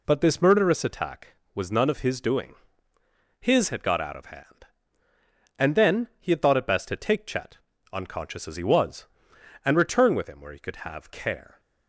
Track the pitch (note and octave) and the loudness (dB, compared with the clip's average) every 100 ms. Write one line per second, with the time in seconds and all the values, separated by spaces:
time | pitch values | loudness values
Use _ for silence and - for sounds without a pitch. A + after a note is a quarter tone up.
0 | - D3 E3 - F3+ G3+ F#3+ D#3+ A2+ - | 0 2 2 4 4 6 4 0 -2 -6
1 | D2 - - _ _ - F2+ A2 C3+ D3 | -8 -8 -20 _ _ -8 -2 0 0 0
2 | B2+ B2+ A2+ B2+ C2 - _ _ _ _ | -4 -2 -2 -2 -4 -20 _ _ _ _
3 | _ _ _ _ - B3+ G3+ A2+ G2 E2 | _ _ _ _ 2 2 2 -4 -2 -2
4 | D2+ C#2+ - C#2+ C#2+ _ - _ _ _ | -4 -10 -16 -20 -20 _ -20 _ _ _
5 | _ _ _ _ _ - C3+ D#3 G3+ G#3 | _ _ _ _ _ -2 2 4 4 2
6 | A#3 _ - E3 C#3+ C3+ - F#2+ - G2 | -4 _ -4 2 4 2 2 -2 -2 -8
7 | - G#3+ - - - - _ _ _ F#2+ | -2 -4 -2 -10 -10 -20 _ _ _ -10
8 | F#2 F2+ D#2 - - D#2+ F2+ D#3+ D#2+ - | -8 -10 -10 -12 -10 -6 0 2 0 -8
9 | - _ _ - - - C#3 D#3 E3 - | -20 _ _ -20 -20 -6 0 0 2 4
10 | B3+ B2 D#2+ C#2+ C#2+ D2 - - E2+ D#2 | 4 2 -4 -12 -16 -12 -12 -12 -12 -12
11 | - - A#2 F2+ - _ _ _ | -14 -8 -6 -6 -12 _ _ _